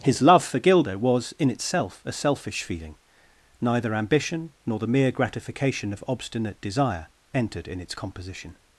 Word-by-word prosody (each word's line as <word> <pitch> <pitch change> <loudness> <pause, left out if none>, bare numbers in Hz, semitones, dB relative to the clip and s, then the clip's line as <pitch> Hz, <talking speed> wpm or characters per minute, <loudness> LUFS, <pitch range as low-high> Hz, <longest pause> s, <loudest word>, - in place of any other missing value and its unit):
His 135 - +3
love 175 +7 +9
for - - -2
Gilda 170 - +5
was 125 +1 +1
in 145 -7 +3
itself 110 - -3
a - - -6
selfish - - -2
feeling; 80 -3 -9 0.7
neither 120 -1 0
ambition 150 +9 0 0.2
nor 110 -2 -3
the 110 - -4
mere 130 +2 +4
gratification 125 -3 -2
of 100 - -12
obstinate 115 -5 -5
desire 100 - -2 0.3
entered 105 -9 -3
in 90 - -8
its 85 -1 -9
composition. 95 -2 -11
115 Hz, 155 wpm, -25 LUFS, 100-135 Hz, 0.7 s, love